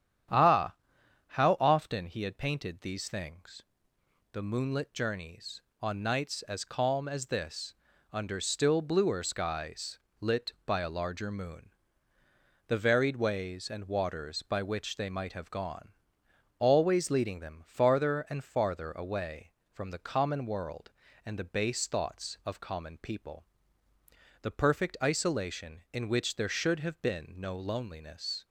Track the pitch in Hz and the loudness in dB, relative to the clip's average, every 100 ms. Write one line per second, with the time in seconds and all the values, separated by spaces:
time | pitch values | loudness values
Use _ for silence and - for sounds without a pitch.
0 | _ _ _ 117 165 123 71 _ _ _ | _ _ _ 6 8 6 2 _ _ _
1 | _ _ _ - 143 - 135 156 - 110 | _ _ _ 2 4 6 6 4 2 -6
2 | 87 110 98 - 143 143 98 87 95 95 | -6 -4 -4 -4 -4 -4 -6 -6 -6 -6
3 | - 104 80 85 - - _ _ _ _ | -6 -6 -8 -12 -20 -20 _ _ _ _
4 | _ _ _ 107 101 117 131 135 143 - | _ _ _ -6 -2 0 0 -2 -4 -4
5 | 117 101 82 87 - - _ _ 110 101 | -4 -4 -10 -14 -14 -14 _ _ -4 0
6 | 110 127 143 - - 101 - - 127 139 | 0 0 -2 -8 -6 -8 -6 0 2 2
7 | 143 139 131 110 80 - - _ _ _ | -2 -6 -2 -2 -2 -10 -12 _ _ _
8 | _ 107 104 98 - - 147 160 151 175 | _ -6 -4 -4 -2 2 4 4 2 2
9 | 196 95 85 - 85 78 78 80 - - | 2 0 -4 -2 -2 -2 -6 -8 -12 -12
10 | _ _ 107 117 - - - 98 85 82 | _ _ 0 0 -2 -10 -2 0 0 -2
11 | 87 90 104 101 90 78 - _ _ _ | -4 -4 -6 -6 -8 -12 -18 _ _ _
12 | _ _ _ _ _ _ - 113 113 120 | _ _ _ _ _ _ -2 2 6 6
13 | 139 127 110 101 92 92 - 107 98 101 | 4 2 0 0 -4 -8 -8 -10 -2 0
14 | 92 82 76 - - 101 98 107 - - | 0 -2 -8 -10 -2 -2 0 -4 -4 -6
15 | 101 95 92 92 82 98 92 76 - _ | -4 -4 -6 -8 -6 -6 -4 -8 -14 _
16 | _ _ _ _ _ _ 123 143 170 180 | _ _ _ _ _ _ 6 8 6 2
17 | - 139 113 90 80 80 - - 123 135 | 4 2 2 -2 -10 -14 -14 4 6 6
18 | 147 147 - 143 - - 101 85 80 87 | 2 -2 -4 -8 -2 0 2 0 -6 -6
19 | 90 101 85 76 - _ _ - 95 90 | -4 -4 -4 -8 -16 _ _ -10 -10 -8
20 | - 135 143 143 117 101 80 82 - _ | -2 0 2 0 -2 -2 -4 -8 -14 _
21 | _ - - 101 92 101 110 120 - 107 | _ -14 -8 -6 -2 0 0 0 -2 0
22 | 78 - - - - 95 - 90 82 82 | -2 -4 -12 -6 -6 -6 -6 -6 -6 -12
23 | - 107 78 78 _ _ _ _ _ _ | -8 -8 -8 -14 _ _ _ _ _ _
24 | _ - - _ 110 - 143 147 185 - | _ -20 -20 _ -6 4 4 4 -2 0
25 | 139 160 180 131 90 - 85 80 _ 120 | 0 2 2 0 -2 -6 -10 -14 _ -6
26 | 113 120 - - 104 - 165 165 165 160 | 0 2 0 -2 -2 2 2 0 -2 0
27 | 123 90 80 87 95 92 95 117 113 78 | -2 -2 -8 -8 -6 -4 -2 -2 -4 -10
28 | 78 78 - - - | -14 -8 -6 -6 -6